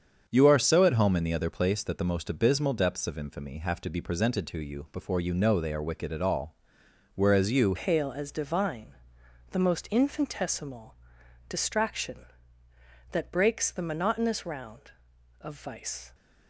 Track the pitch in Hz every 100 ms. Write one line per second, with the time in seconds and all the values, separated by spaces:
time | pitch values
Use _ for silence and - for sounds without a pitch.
0 | _ _ _ 120 143 143 - 165 185 117
1 | 104 90 82 82 82 - 92 104 - 85
2 | 87 87 - 80 117 139 147 113 92 -
3 | - 76 73 - 71 76 87 85 87 82
4 | - 85 117 107 80 85 73 71 73 90
5 | - 90 87 87 107 98 78 76 76 80
6 | 78 78 95 78 71 _ _ _ _ _
7 | _ - 101 98 98 131 101 92 - 165
8 | 139 127 143 - 143 170 196 120 107 -
9 | - - - - - 185 185 170 - 226
10 | 285 - 285 - 180 - 147 120 110 -
11 | - - - - - - - 220 220 -
12 | - - - _ _ _ - _ - -
13 | - 170 - 175 208 226 - - 170 160
14 | 190 226 233 214 175 143 117 110 - -
15 | _ _ _ _ 151 147 - 220 - -
16 | - - _ _